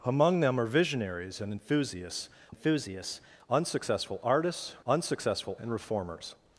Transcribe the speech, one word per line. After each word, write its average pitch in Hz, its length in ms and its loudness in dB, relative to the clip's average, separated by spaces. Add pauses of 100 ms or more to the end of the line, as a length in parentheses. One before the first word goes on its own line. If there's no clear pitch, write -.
Among 147 360 4
them 127 200 4
are 117 60 2
visionaries 110 760 0
and 104 120 -6
enthusiasts 101 760 -2 (200)
enthusiasts, - 720 -4 (280)
unsuccessful 117 760 0
artists, 160 500 0 (100)
unsuccessful, 120 720 0
and 113 120 -8
reformers. 98 640 -4 (240)